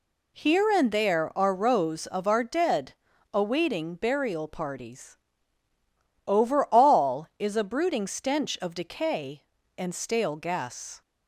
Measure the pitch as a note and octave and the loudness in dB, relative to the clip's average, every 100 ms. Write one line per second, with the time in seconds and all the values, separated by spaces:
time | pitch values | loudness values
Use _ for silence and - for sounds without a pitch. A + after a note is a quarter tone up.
0 | _ _ _ - D4 F4 G#4+ G4 B3 G#3 | _ _ _ -4 2 2 4 4 2 2
1 | G#3+ E3 D#3+ - G3 F#3 A3+ A#3+ D#3+ E3 | 2 2 0 0 0 2 2 2 0 -4
2 | - F#3 F#3 A3+ A#3+ E4 E4 E3 C3 _ | -6 -4 0 0 0 0 2 0 -2 _
3 | _ _ _ G#3 G3+ C#4 E4+ F#3+ D#3+ F3 | _ _ _ -2 0 2 0 -2 -6 -4
4 | A3+ C#4+ C4 E3 D#3 - D3+ C3 A#2 B2+ | -2 0 -2 -4 -6 -6 -6 -6 -12 -16
5 | - _ _ _ _ _ _ _ _ _ | -20 _ _ _ _ _ _ _ _ _
6 | _ _ - G3+ A#3 C#4+ - A3 C#4+ G#3 | _ _ 0 2 4 2 4 6 8 6
7 | C#3 B2+ E3 _ G#3 G#3+ G3 C4 F4+ C#4 | 2 -4 -8 _ -4 -2 -2 -2 -2 -2
8 | G3 - C4 D4 B3+ - F3+ E3+ E3+ - | -4 -6 -2 -2 -2 -6 -8 -8 -10 -4
9 | D#4+ G#3+ C3+ D3 _ _ _ - F3+ E3+ | -4 -2 -6 -12 _ _ _ -8 -8 -6
10 | - A#3 F#3+ D3+ C3 B2 B2 - - - | -4 -2 -2 -4 -4 -4 -6 -10 -16 -18
11 | _ _ | _ _